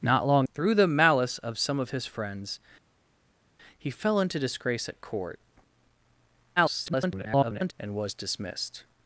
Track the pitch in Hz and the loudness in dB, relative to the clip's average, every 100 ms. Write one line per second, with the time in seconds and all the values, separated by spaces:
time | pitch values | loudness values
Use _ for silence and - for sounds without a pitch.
0 | 120 127 117 139 131 - 180 208 185 147 | 4 2 6 4 4 0 2 4 4 6
1 | 160 139 123 - 117 113 - 139 123 135 | 6 4 0 -4 -8 -4 -2 -2 -2 -6
2 | - - 104 98 101 - _ - _ _ | -8 -8 -8 -8 -10 -12 _ -20 _ _
3 | _ _ _ _ _ _ - _ 143 - | _ _ _ _ _ _ -20 _ -10 -4
4 | 214 208 185 156 131 - 127 120 - - | 0 2 0 0 -2 -2 -4 -2 -6 -12
5 | - 107 87 - _ _ _ _ _ _ | -8 -6 -6 -10 _ _ _ _ _ _
6 | _ _ _ _ _ 175 165 - - 135 | _ _ _ _ _ 2 2 0 -2 0
7 | 185 95 95 139 120 104 185 - 104 104 | 0 -4 2 2 2 0 -6 -4 -6 -2
8 | 104 - 101 - 95 - - - - _ | -4 -4 -6 -6 -6 -8 -10 -12 -20 _